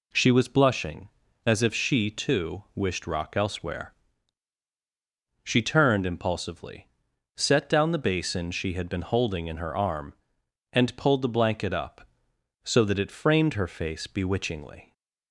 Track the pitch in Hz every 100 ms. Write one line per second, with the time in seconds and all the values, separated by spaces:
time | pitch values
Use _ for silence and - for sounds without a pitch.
0 | _ - 127 123 123 135 135 - 78 78
1 | 90 _ _ _ - 104 117 - - 131
2 | 107 - - 120 80 90 _ - 98 -
3 | - 78 76 101 104 - 82 - - _
4 | _ _ _ _ _ _ _ _ _ _
5 | _ _ _ _ - 123 110 156 143 104
6 | 92 85 95 85 - 85 - - _ _
7 | _ _ _ - - 143 - 156 156 170
8 | 117 90 82 90 85 87 98 90 87 90
9 | - 117 123 92 82 80 85 73 101 78
10 | 73 - _ _ _ _ _ 123 127 -
11 | 143 139 127 117 113 107 95 87 64 _
12 | - _ _ _ _ _ - 127 104 98
13 | 95 - 156 156 156 107 87 - 80 80
14 | - 101 92 95 - 80 - - - _
15 | _ _ _